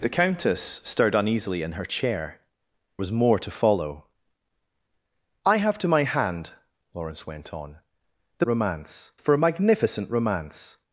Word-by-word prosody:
The 115 Hz, -, -1 dB
Countess 175 Hz, +4 st, +1 dB
stirred -, -, +2 dB
uneasily 105 Hz, -4 st, +1 dB
in 80 Hz, +1 st, -6 dB
her -, -, -8 dB
chair. -, -, -3 dB, 0.6 s
Was 95 Hz, 0 st, -5 dB
more 115 Hz, -3 st, +3 dB
to -, -, -3 dB
follow. 75 Hz, -10 st, 0 dB, 1.4 s
"I 200 Hz, +3 st, +5 dB
have 210 Hz, 0 st, 0 dB
to 180 Hz, -, -1 dB
my 155 Hz, -3 st, +4 dB
hand," 85 Hz, -, -3 dB, 0.4 s
Lawrence 80 Hz, -2 st, -9 dB
went 75 Hz, -2 st, -13 dB
on, 75 Hz, -1 st, -12 dB, 0.6 s
"the -, -, +2 dB
romance 100 Hz, -10 st, -1 dB
for 150 Hz, -, +2 dB
a 150 Hz, +3 st, +2 dB
magnificent 175 Hz, -, +2 dB
romance. 100 Hz, -10 st, -1 dB
105 Hz, 135 wpm, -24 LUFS, -, 1.4 s, I